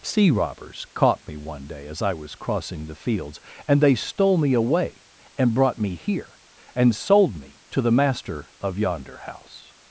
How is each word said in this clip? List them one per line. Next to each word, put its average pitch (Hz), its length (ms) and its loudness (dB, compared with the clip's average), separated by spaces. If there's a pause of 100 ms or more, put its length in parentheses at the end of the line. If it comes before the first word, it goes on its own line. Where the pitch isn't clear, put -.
Sea 202 300 4
robbers - 640 -2
caught - 340 0
me 76 100 -10
one 73 300 -10
day 73 200 -12
as 78 140 -8
I 98 120 0
was 76 220 -10
crossing 90 500 -6
the 76 100 -10
fields, 82 440 -4 (280)
and 143 140 4
they 139 140 6
stole 196 420 0
me 147 160 2
away, 120 500 0 (340)
and 123 160 2
brought 131 240 2
me 98 180 -2
here, - 440 -6 (340)
and 123 220 4
sold 190 420 4
me - 240 -16 (100)
to 135 100 0
the 117 100 2
master 120 580 0 (100)
of 95 200 -4
yonder 87 380 -4
house."' - 560 -18 (160)